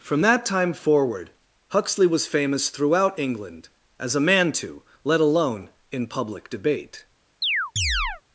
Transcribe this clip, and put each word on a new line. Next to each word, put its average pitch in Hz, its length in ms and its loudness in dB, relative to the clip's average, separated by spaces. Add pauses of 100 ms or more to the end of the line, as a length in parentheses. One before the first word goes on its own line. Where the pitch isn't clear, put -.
From 151 220 0
that 233 240 2
time 185 260 0
forward 131 580 2 (380)
Huxley 196 400 2
was 165 180 2
famous 139 440 -2
throughout 170 500 2
England 104 480 -6 (320)
as 123 160 -4
a 143 100 2
man 180 280 4
to 73 280 -8 (220)
let 160 160 2
alone 147 500 0 (220)
in 123 140 -4
public 107 440 -8
debate. 113 580 -4 (1300)